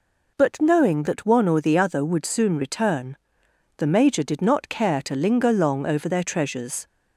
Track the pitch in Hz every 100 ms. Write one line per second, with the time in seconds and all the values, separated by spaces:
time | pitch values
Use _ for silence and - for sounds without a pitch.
0 | _ _ _ - 262 - 311 339 254 151
1 | 151 - 208 240 190 156 156 160 190 143
2 | 151 196 - - 220 156 139 - 226 147
3 | 127 135 _ _ _ _ _ - 151 190
4 | 285 202 139 147 185 285 - - 214 139
5 | - 135 185 240 240 220 156 135 143 151
6 | 170 180 175 175 143 127 123 - - _
7 | _